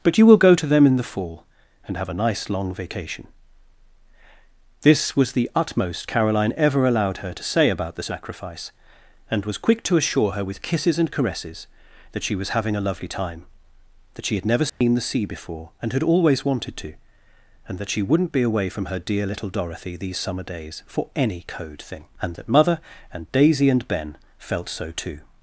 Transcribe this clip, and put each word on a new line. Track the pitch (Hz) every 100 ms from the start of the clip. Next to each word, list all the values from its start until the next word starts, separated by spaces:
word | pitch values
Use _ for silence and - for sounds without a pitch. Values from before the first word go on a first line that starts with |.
But | 175 165
you |
will | 220 220
go | 185
to | 175
them | 143 151
in | 143 127
the |
fall, | 120 - 87 80 _ _ _ _ -
and | 90
have | 95
a |
nice | 90 113 104 -
long | 98 95
vacation." | 90 87 104 82 - - - - - - _ - _ _ - - - _ _ _ _
This | 147 151 -
was | - 127
the | 131 117
utmost | 160 165 - 92 - -
Caroline | 120 110 107 107 -
ever | 151 139 127
allowed | 113 101 92
her | 95
to | -
say | - 165 143
about | 87 82
the | -
sacrifice, | - 90 - - 90 82 - _ - - - - -
and | 107
was | 104 101
quick | - 226
to | - 170
assure | - 139 104
her | 98
with | 98 98
kisses | - 160 175 156
and | 160
caresses | - 110 90 80 80 - _ - - -
that | 107
she | -
was | 95 95
having | 117 107 104
a |
lovely | 98 95 90
time, | - 90 82 - - - - - - _
that | -
she | -
had | 101
never | 101 120
seen | 147 _ 120
the | 120
sea | - 131
before, | 101 92 - 80 80 _
and | 117
had | 127
always | 160 170 165 135
wanted | 143 127 - -
to, | 78 - _ _ _ _ _ _ -
and | 90
that | 101
she | 107
wouldn't | 98 165 180
be | 135
away | 120 107 95
from | 107
her | 95 92
dear | - 101 101
little | 95 101
Dorothy | 98 85 82 92 87
these | 95 90
summer | - 92
days | 90 85 78 - -
for | - -
any | - 123 87
code | - - 80 76
thing, | - 80 78 -
and | 87
that | 85 -
mother | 131 156 165 - - -
and | 82 82
Daisy | 127 151 139 139
and | 127 -
Ben | 87 76 - _ _
felt | - 90 87
so | - 82
too. | - 92 73 - _